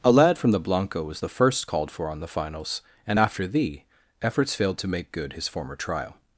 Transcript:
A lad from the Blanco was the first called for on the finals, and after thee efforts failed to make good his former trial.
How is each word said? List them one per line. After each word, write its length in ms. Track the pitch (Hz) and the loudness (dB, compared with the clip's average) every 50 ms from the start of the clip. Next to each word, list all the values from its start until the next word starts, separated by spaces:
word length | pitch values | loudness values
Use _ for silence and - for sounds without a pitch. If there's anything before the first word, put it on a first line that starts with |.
| - | 6
A 80 | 127 | 8
lad 280 | 120 135 151 175 175 - | 8 8 8 6 4 4
from 100 | - 123 | 2 2
the 100 | 104 92 | 2 2
Blanco 440 | 80 95 92 92 98 98 - 90 78 | 2 0 0 0 0 -2 -4 -6 -6
was 180 | 78 80 - | -6 -6 -8
the 80 | - | -8
first 400 | 82 - - 127 131 127 - - | -8 0 2 2 2 2 0 -6
called 260 | - - 78 76 - | -4 -2 -4 -4 -4
for 200 | - - - 78 | -6 -6 -6 -6
on 100 | 78 - | -6 -8
the 80 | - - | -10 -6
finals, 540 | - 87 76 78 80 78 78 - - - _ _ _ _ _ | -4 -4 -4 -4 -8 -10 -8 -8 -10 -10 _ _ _ _ _
and 120 | - 104 | 0 4
after 300 | 107 110 107 - - 95 | 4 4 2 2 -6 -6
thee 380 | 92 110 156 143 80 71 - _ _ _ _ _ _ _ _ | -2 0 0 -2 -2 -4 -10 _ _ _ _ _ _ _ _
efforts 340 | - 113 - - 139 135 - | -4 0 0 0 0 0 0
failed 220 | - 104 95 92 - | 0 0 0 0 -2
to 100 | - 95 | -4 -4
make 240 | 90 87 85 _ | -4 -4 -6 _
good 220 | - 82 76 67 - | -8 -8 -8 -8 -8
his 140 | - - - | -8 -10 -8
former 280 | - 85 73 65 69 | -8 -8 -8 -8 -10
trial. 400 | - - - 85 76 64 - - _ _ _ _ | -8 -6 -4 -4 -4 -6 -8 -14 _ _ _ _